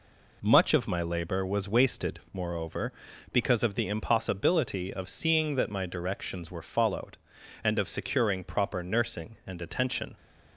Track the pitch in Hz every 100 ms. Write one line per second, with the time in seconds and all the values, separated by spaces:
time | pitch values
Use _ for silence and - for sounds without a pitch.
0 | - - - - 104 143 - 147 110 87
1 | 85 85 82 95 95 104 98 113 131 -
2 | 87 - - 92 87 85 82 87 120 -
3 | - - - 123 - 120 110 101 98 107
4 | - 113 - 101 151 180 123 95 92 95
5 | 92 - 160 160 156 135 113 98 92 90
6 | 90 101 - 92 82 87 - - 110 87
7 | - - _ - - - 110 107 98 -
8 | - 135 113 92 - - 98 92 87 113
9 | 117 - 80 110 - 90 85 - 127 -
10 | - - - - -